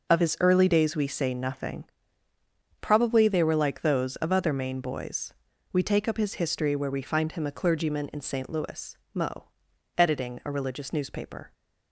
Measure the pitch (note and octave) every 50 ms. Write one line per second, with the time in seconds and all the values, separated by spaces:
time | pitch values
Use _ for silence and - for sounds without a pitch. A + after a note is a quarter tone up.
0 | _ _ E3+ E3 F3 D#3 - - F3+ F3+ F#3 F#3 F#3 F3+ E3+ D#3+ D#3 D3+ - D#3
1 | C#3+ C#3 - - D3 C3 B2+ B2 B2+ C3+ C3+ - - B2 - - - _ _ _
2 | _ _ _ _ _ _ _ _ _ _ _ _ _ _ _ _ - - G3+ A3
3 | A#3+ A3+ A#3 A3+ A3 G#3+ F#3+ F3+ E3 D#3 D#3+ D#3 D3+ C#3+ - - - D#3 C#3+ B2+
4 | B2+ C3 - - - D#3+ F#3 F#3 F3 D#3+ C#3+ C3+ C3 C3 C3 C3 B2 B2+ C3+ -
5 | - - - - - - _ _ _ _ _ _ _ _ - F#3 - - G#3 G#3
6 | - A#3 G#3 - G#3+ G3+ - - F3 - - - D#3 D3 C#3+ C#3 C#3+ C#3 C3+ C#3
7 | C3 - - D#3 D#3+ D#3 - E3+ D3+ D3 - - - F3 E3 D3 D#3+ D#3 D3 D3
8 | D3 - - D3 - - - C3+ C3 - - D#3 - - - - - - - _
9 | _ _ _ F#3 E3 - - - - _ _ _ _ _ _ _ _ _ _ -
10 | F3 D#3+ D3+ C3 B2+ B2 B2 B2 _ C#3+ C#3+ C#3+ C3+ C3+ B2+ - C3+ - - D3+
11 | C#3 - - - - - - - - - _ _ _ _ _ _ _ _